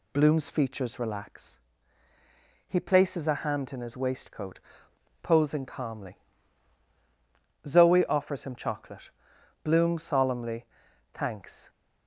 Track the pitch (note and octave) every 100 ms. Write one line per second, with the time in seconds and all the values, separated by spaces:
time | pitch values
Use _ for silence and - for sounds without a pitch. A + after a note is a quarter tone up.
0 | _ C#3+ D3+ D#3+ - - C3+ - B2 -
1 | A2+ G#2 G#2 - - - _ _ _ _
2 | _ _ - _ _ _ _ F3+ - F#3
3 | F#3 E3+ D3+ C#3+ D3+ D3 C3+ B2+ A#2+ B2+
4 | C3 C3 - - F#2+ - - - _ _
5 | _ _ - D#3+ D3+ D3 C3 - A#2+ A2
6 | F#2+ F#2+ _ _ _ _ _ _ _ _
7 | _ _ _ _ _ _ C#3+ D#3+ E3+ F3+
8 | - D3 - C#3 C#3+ B2 B2+ G#2+ - G2
9 | - _ _ _ _ _ D3+ E3 E3+ E3+
10 | - C#3 C3 B2 A#2 A#2 _ _ _ _
11 | _ - C#3 G#2+ - - - _ _ _